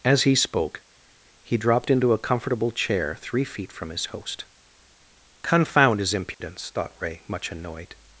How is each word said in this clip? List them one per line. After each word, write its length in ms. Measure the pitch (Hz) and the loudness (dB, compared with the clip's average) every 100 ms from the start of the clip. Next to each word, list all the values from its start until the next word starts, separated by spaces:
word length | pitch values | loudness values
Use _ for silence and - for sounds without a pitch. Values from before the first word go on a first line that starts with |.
As 200 | 123 135 | 4 4
he 100 | 139 | 6
spoke 480 | 131 - 92 78 - _ _ _ _ _ _ | 4 2 -2 -2 -6 _ _ _ _ _ _
he 140 | - 117 | -4 0
dropped 340 | 113 120 - | 4 2 4
into 220 | 131 123 | 4 4
a 40 | 110 | 2
comfortable 540 | - 120 127 117 117 | 2 -2 0 -2 -2
chair 440 | - - 98 76 101 | -2 -2 0 0 -4
three 240 | - 123 | -4 -2
feet 280 | 135 - 92 | -2 -6 -10
from 200 | - 82 | -10 -10
his 160 | 82 - | -8 -8
host. 380 | - - - - _ _ _ _ _ _ _ _ _ | -8 -10 -12 -14 _ _ _ _ _ _ _ _ _
"Confound 560 | - 170 160 147 135 104 | 0 2 4 6 6 4
his 160 | 95 | 0
impudence!" 560 | 98 90 - 87 92 - | -2 -4 -10 -12 -12 -8
thought 240 | - 87 - | -6 -8 -8
Ray, 220 | 87 82 - | -8 -8 -8
much 240 | 95 - | -8 -6
annoyed. 440 | 85 85 80 90 - - - | -10 -10 -12 -14 -20 -20 -20